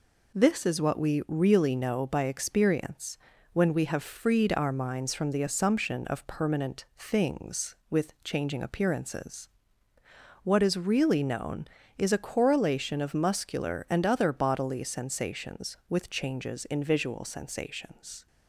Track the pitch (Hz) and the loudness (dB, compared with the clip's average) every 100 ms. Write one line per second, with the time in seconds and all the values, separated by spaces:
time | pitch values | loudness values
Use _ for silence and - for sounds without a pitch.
0 | _ _ _ 196 269 - - 160 151 - | _ _ _ 6 6 6 -2 2 0 2
1 | 156 147 - 156 190 202 147 127 127 123 | 0 0 -2 2 6 6 6 2 0 0
2 | 135 147 135 135 - 202 208 160 - - | 0 0 0 -4 -2 2 4 2 -2 -10
3 | - - - _ _ 165 175 160 156 151 | -14 -14 -20 _ _ 4 4 4 0 -2
4 | - - 226 226 214 - 143 131 127 127 | -4 -2 2 4 4 2 0 -2 -4 -4
5 | 131 - 147 139 143 - 196 220 - 123 | -6 -2 -2 -2 -2 0 2 2 -2 -4
6 | 123 143 - - 156 151 135 131 - _ | -4 -6 -8 -4 -2 0 -2 -6 -16 _
7 | - 214 170 - - - - - _ 156 | -2 0 0 -2 -10 -8 -8 -12 _ -2
8 | 151 _ - 151 143 143 - - 196 135 | -2 _ -6 -4 -2 -4 -6 -2 0 0
9 | - - - - - _ _ _ _ _ | -4 -10 -10 -14 -18 _ _ _ _ _
10 | _ - - - 180 202 202 185 180 233 | _ -20 -20 -8 0 4 4 2 2 2
11 | 311 160 139 120 - - - - - - | 4 2 2 -2 -4 -8 -10 -16 -20 -4
12 | 196 208 - - 247 285 180 131 - 147 | 0 0 0 2 4 4 2 0 -2 -4
13 | 143 151 170 196 - 131 85 87 - 170 | -2 0 0 0 -4 -4 -4 -4 -2 0
14 | 185 247 185 135 135 131 131 131 - - | 2 2 2 2 0 0 -2 -4 -6 -6
15 | 127 - 98 - - - - - _ 175 | -6 -6 -6 -6 -12 -10 -12 -12 _ -4
16 | - - 135 131 120 120 - 147 143 151 | -2 -6 -4 -4 -6 -8 -4 -4 2 2
17 | 135 113 - - - - - - - - | 0 -6 -10 -12 -10 -10 -10 -12 -16 -20
18 | - - _ _ | -18 -18 _ _